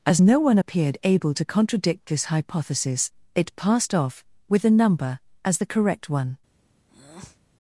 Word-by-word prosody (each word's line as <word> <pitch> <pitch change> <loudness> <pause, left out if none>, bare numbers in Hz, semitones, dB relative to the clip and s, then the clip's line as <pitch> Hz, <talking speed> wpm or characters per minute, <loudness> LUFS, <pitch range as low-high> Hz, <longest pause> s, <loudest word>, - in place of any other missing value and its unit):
As 185 -1 +3
no 205 +10 +7
one 270 -9 +4
appeared 165 -7 -1
able 185 -6 +2
to 160 +3 -3
contradict 195 -4 -1
this 150 -4 -1
hypothesis, 145 -5 -2 0.2
it 175 -2 -2
passed 220 +1 0
off, 135 -8 -2 0.2
with 205 +2 +1
a 225 - +4
number, 165 - +2 0.2
as 190 -4 +1
the 210 - -4
correct 205 -5 -1
one. 135 -3 -4
180 Hz, 150 wpm, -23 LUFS, 145-210 Hz, 0.2 s, no